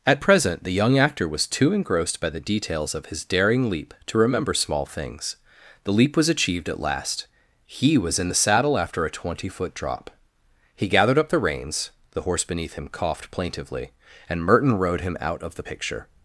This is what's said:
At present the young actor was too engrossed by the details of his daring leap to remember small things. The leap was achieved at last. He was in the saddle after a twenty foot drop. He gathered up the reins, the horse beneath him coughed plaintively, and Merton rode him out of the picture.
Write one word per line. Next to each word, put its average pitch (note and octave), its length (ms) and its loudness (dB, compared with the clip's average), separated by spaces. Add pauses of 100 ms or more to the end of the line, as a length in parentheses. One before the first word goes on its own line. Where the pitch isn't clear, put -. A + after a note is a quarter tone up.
At C#3+ 160 4
present C#3+ 420 4
the F#2 100 -2
young A2 240 4
actor C3+ 300 2
was D2+ 180 -2
too D3+ 280 2
engrossed G2 460 0
by E2 120 -2
the D#2+ 80 -6
details D#2+ 560 -2
of D#2 120 -8
his D#2+ 160 -8
daring A2 460 2
leap D#2 240 -4 (140)
to - 100 -2
remember A2 360 2
small D2 320 -2
things. - 500 -10 (480)
The G2 100 0
leap C3+ 240 4
was D#3+ 120 2
achieved F2+ 400 -2
at - 100 -6
last. - 480 -4 (380)
He D3 320 2
was F#2 200 0
in F2+ 120 -2
the F2+ 80 -4
saddle B2 440 2
after E2+ 260 -2
a D#2 60 -4
twenty F2 380 -8
foot F2+ 260 -6
drop. - 360 -8 (640)
He - 120 -2
gathered G#2 320 4
up D#3 120 0
the E3+ 80 2
reins, D2 520 -4 (220)
the D#2+ 100 -6
horse F2 220 -2
beneath E2+ 300 -6
him C#2+ 120 -10
coughed - 460 -6
plaintively, D2+ 580 -6 (380)
and E2+ 140 -4
Merton A2+ 320 4
rode F2 260 0
him F2+ 200 -4
out E2 220 -4
of E2 140 -10
the - 80 -10
picture. - 460 -8 (160)